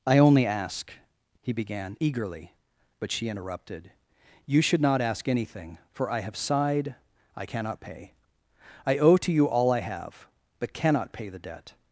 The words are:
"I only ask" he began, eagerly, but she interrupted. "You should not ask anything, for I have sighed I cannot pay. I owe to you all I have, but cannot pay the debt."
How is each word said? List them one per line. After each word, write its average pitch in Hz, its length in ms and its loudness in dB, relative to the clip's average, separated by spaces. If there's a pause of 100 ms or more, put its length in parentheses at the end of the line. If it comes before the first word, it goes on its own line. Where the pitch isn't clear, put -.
"I 131 100 6
only 143 280 8
ask" 104 460 -6 (500)
he 123 120 -6
began, 104 460 -8
eagerly, 104 540 -6 (460)
but 104 120 -8
she 113 180 -6
interrupted. 92 640 -10 (540)
"You 143 160 4
should 160 200 2
not 135 200 2
ask 113 260 -4
anything, 101 500 -4 (140)
for - 180 -4
I 113 120 -4
have 104 140 -8
sighed 143 600 -2 (400)
I 98 100 -8
cannot 110 360 -6
pay. 87 340 -16 (720)
I 139 120 0
owe 160 200 8
to - 140 -2
you 151 160 4
all 123 240 2
I 120 80 0
have, 92 480 -10 (320)
but - 140 -6
cannot 151 380 0
pay 104 180 -10
the 90 100 -14
debt." 87 340 -16 (180)